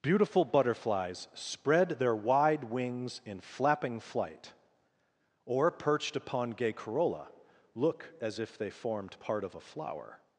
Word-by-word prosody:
Beautiful 185 +2 +5
butterflies 105 - +1
spread 165 +6 +3
their 130 -7 +2
wide 140 +7 +4
wings 125 0 -4
in 100 -4 -11
flapping 130 +2 0
flight; - - -6 0.9
or, 130 +7 +4
perched 150 -3 0
upon 120 -2 -2
gay 115 0 -1
corolla, - - -1 0.5
look 160 +7 -1
as 110 -1 -4
if 110 0 -6
they 105 -3 -4
formed 105 -4 -6
part 105 -2 -3
of 95 - -7
a - - -13
flower. - - -10
125 Hz, 135 wpm, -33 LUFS, 110-150 Hz, 0.9 s, Beautiful